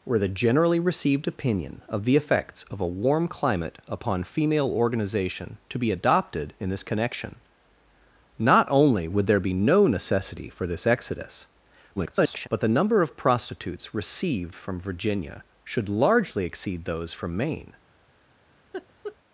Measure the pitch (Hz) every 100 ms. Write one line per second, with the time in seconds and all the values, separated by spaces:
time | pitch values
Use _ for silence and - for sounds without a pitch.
0 | - 117 98 98 117 135 170 170 175 -
1 | 147 139 170 - 135 98 67 - - 107
2 | 107 143 147 117 - - - 101 87 90
3 | 123 156 170 - 139 95 80 - - 113
4 | 120 92 90 - 151 151 131 98 117 120
5 | 101 104 92 - - 110 _ 120 120 87
6 | 123 170 - 80 73 - 92 95 - 107
7 | 120 - 104 101 _ _ _ _ _ _
8 | _ _ _ - 113 196 - 139 151 107
9 | 82 101 98 101 92 92 107 190 190 92
10 | - 98 - 85 - - 90 85 117 120
11 | - - - - - _ _ _ - 101
12 | 85 - 113 - - 110 113 120 208 226
13 | 160 - 135 120 - 98 95 82 - 110
14 | - - 185 113 85 - - 92 90 85
15 | 107 101 76 - - _ - - 101 104
16 | 147 233 175 104 87 - 107 87 85 82
17 | 85 - 90 87 151 95 - - _ _
18 | _ _ _ _ _ _ _ 381 - _
19 | 415 - _